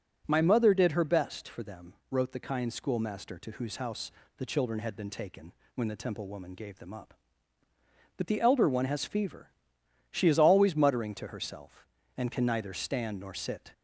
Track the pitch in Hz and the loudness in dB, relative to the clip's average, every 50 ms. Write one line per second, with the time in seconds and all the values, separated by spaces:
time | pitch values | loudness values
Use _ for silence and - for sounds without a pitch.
0 | _ _ _ _ _ - 151 156 165 165 202 240 233 214 196 185 180 175 143 170 | _ _ _ _ _ -2 0 2 6 6 6 6 6 6 6 6 4 4 4 0
1 | 165 139 170 160 139 - - - - - - - 107 104 95 87 90 87 - _ | 2 2 2 2 2 -2 -8 -14 -14 -12 -12 -10 -10 -10 -12 -14 -16 -18 -20 _
2 | _ _ 131 131 131 127 - 131 - - 139 127 123 117 - - - 143 123 113 | _ _ 0 0 0 0 -4 -10 -6 -4 -4 -2 -2 -4 -4 -4 -2 -2 -2 0
3 | 110 110 101 98 - - 92 85 - 113 104 - 123 107 - - 131 120 110 - | -2 -4 -6 -8 -10 -12 -12 -10 -10 -12 -8 -8 -8 -8 -6 -6 -6 -6 -6 -8
4 | - - _ - _ _ _ _ 131 - - 143 131 113 113 110 104 113 101 - | -12 -12 _ -20 _ _ _ _ -8 -2 0 0 0 0 -2 -4 -4 -4 -6 -6
5 | 104 101 - - 107 92 - - - 90 _ _ _ _ _ - 120 107 107 - | -8 -8 -6 -8 -10 -10 -10 -14 -16 -18 _ _ _ _ _ -4 -2 -2 -4 -4
6 | - 127 107 113 104 95 101 98 92 90 92 - 110 104 92 _ 92 87 107 107 | -6 -6 -6 -6 -8 -8 -8 -10 -10 -12 -12 -10 -12 -12 -12 _ -14 -12 -12 -14
7 | - _ - _ _ _ _ _ _ _ _ _ _ _ _ _ _ _ _ _ | -14 _ -20 _ _ _ _ _ _ _ _ _ _ _ _ _ _ _ _ _
8 | _ _ _ - 185 - 214 214 - 240 285 247 208 151 127 123 131 127 143 143 | _ _ _ -6 -2 -2 0 4 4 4 6 6 4 4 4 2 0 0 -2 -4
9 | - - - 208 208 170 - - - _ _ _ _ _ _ _ _ _ _ _ | -4 -4 -2 -2 -2 -2 -6 -12 -20 _ _ _ _ _ _ _ _ _ _ _
10 | _ _ - - - 170 147 160 151 165 190 196 202 196 151 151 147 143 131 120 | _ _ -4 2 4 4 6 8 8 8 8 8 6 4 4 4 4 4 4 2
11 | 110 107 101 - - 95 107 98 - - 98 76 71 - _ - _ _ _ _ | -4 -6 -6 -8 -10 -10 -8 -10 -10 -10 -10 -14 -16 -20 _ -20 _ _ _ _
12 | _ _ _ - 127 120 - - 123 123 117 113 98 98 92 - - - 143 123 | _ _ _ -4 -4 -2 0 0 0 2 0 0 -2 -6 -8 -8 -6 -4 -4 -4
13 | 117 110 104 95 101 98 98 - - - 110 90 _ - - _ | -2 -4 -4 -6 -8 -10 -10 -8 -6 -6 -8 -8 _ -20 -20 _